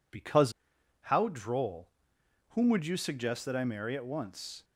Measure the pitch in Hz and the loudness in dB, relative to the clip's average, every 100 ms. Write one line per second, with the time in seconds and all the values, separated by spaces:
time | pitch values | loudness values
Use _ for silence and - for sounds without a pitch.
0 | _ 98 - 151 135 - _ _ _ _ | _ -14 4 6 6 2 _ _ _ _
1 | - 151 226 135 104 127 117 82 - _ | 0 2 2 -2 -4 -2 -2 -6 -18 _
2 | _ _ _ _ _ - 240 214 151 180 | _ _ _ _ _ 2 4 4 0 -4
3 | - 139 117 120 - 127 127 104 113 139 | -4 -2 -2 -2 -2 -2 -2 -2 -4 -6
4 | 123 151 101 - - - _ | -6 -8 -8 -12 -14 -16 _